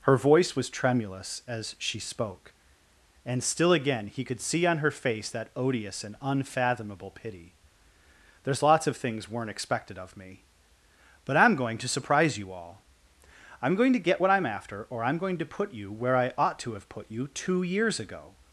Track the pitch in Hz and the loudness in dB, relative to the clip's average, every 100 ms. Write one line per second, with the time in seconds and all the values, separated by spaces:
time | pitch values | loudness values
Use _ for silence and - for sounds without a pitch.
0 | - 131 143 156 180 139 123 - 131 123 | 6 4 8 6 6 -2 -4 0 2 2
1 | 104 95 - - - 113 107 - - 110 | -2 -10 -10 -12 -10 -8 -10 -8 -8 -6
2 | - - 110 90 - _ _ _ _ _ | -10 -6 -6 -6 -20 _ _ _ _ _
3 | _ _ - 123 - - 170 170 139 123 | _ _ -4 -2 -2 2 4 4 2 -2
4 | 101 - 123 120 - 160 175 165 147 - | -4 -8 -6 -6 -2 2 2 2 0 0
5 | 131 110 - 117 110 - 131 123 101 - | -2 -2 -6 -8 -8 -2 -2 -2 -4 -10
6 | 104 104 135 139 127 - 123 123 104 92 | -12 -8 -2 -2 -2 0 0 0 -6 -10
7 | 95 - 113 92 85 _ _ _ _ _ | -14 -12 -14 -14 -20 _ _ _ _ _
8 | _ _ _ _ - 127 147 156 - 123 | _ _ _ _ -4 2 6 6 4 -2
9 | 127 110 95 117 110 98 - 117 - 95 | -4 -6 -6 -6 -6 -8 -2 -4 -4 -14
10 | 92 104 92 92 _ _ _ _ _ _ | -14 -16 -18 -20 _ _ _ _ _ _
11 | - _ - 143 233 139 120 113 127 139 | -20 _ 0 6 6 6 -2 -4 -4 -4
12 | - 147 160 104 95 92 85 98 _ _ | 2 4 4 0 -10 -12 -14 -20 _ _
13 | _ _ - - - - 131 185 262 247 | _ _ -20 -20 -20 -4 0 4 4 4
14 | 170 - 185 196 143 101 - 101 - 120 | 2 2 4 4 2 -4 -8 -12 -8 -2
15 | 120 160 190 175 160 - 202 110 101 107 | 0 0 -2 -4 -6 -4 -6 -6 -10 -2
16 | 123 127 123 - 147 - 123 104 - - | 2 4 2 2 0 0 -8 -8 -10 -14
17 | - 110 143 - - 185 180 196 226 - | -10 -8 -6 -6 -2 0 0 0 0 -2
18 | - 87 76 - _ | -8 -12 -16 -20 _